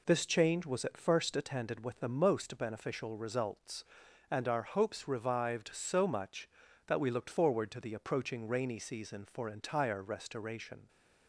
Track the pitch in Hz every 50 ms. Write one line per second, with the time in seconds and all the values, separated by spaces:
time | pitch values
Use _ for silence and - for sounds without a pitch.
0 | _ - 170 151 - - - 185 165 160 170 175 170 156 127 117 - - - -
1 | - - 165 165 - - - 147 - - 143 127 117 107 117 107 110 123 113 -
2 | 131 123 123 139 170 196 165 120 - - - - 123 113 113 - - 123 110 -
3 | - 113 110 104 113 110 107 123 113 101 - _ _ - - - - _ - -
4 | - - - - _ _ 156 131 120 120 120 117 110 - - 196 220 214 - -
5 | - - 135 120 110 127 123 120 120 120 120 117 - - - - - - - 185
6 | 196 190 127 101 95 - - - - _ _ - - - - _ _ - 156 156
7 | 147 127 120 120 - - - - 170 151 120 110 110 104 - 127 - 113 107 104
8 | _ - 151 135 120 - 135 117 113 107 120 127 131 127 117 104 - - 127 110
9 | 107 - 113 101 101 - - - 120 107 104 104 - - - 151 143 120 104 98
10 | 95 101 104 98 - - - 117 104 110 113 110 - - - - 101 _ _ _
11 | _ _ _ _ _